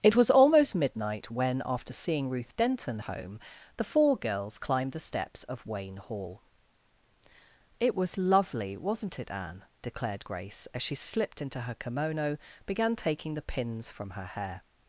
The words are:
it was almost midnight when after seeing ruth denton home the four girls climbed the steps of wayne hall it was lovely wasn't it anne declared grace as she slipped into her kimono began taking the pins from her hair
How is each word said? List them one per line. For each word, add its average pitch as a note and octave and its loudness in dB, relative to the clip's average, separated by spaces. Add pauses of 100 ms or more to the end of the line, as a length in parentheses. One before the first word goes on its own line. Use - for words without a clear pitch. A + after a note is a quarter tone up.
it G#3+ 8
was A#3+ 6
almost D4 8
midnight A2 -2
when B2+ 0
after B2 -4
seeing D3 0
ruth B2+ -6
denton A3+ -2
home G2+ -8 (360)
the - -2
four G3+ 4
girls G2+ -2
climbed C3 -2
the D#3+ -4
steps - 0
of - -8
wayne G2 -6
hall G2 -8 (1400)
it A#3+ 2
was F#3 2
lovely F3+ 2
wasn't G3+ -4
it - -10
anne F2+ -8 (180)
declared A2 -6
grace F#2+ -6
as B2 -4
she - -4
slipped - 2
into C3 -4
her A#2 -6
kimono D3 -2 (280)
began A3+ 0
taking D#3 -2
the D3+ -6
pins A#2 -4
from G2+ -10
her F#2 -10
hair F#2 -8 (260)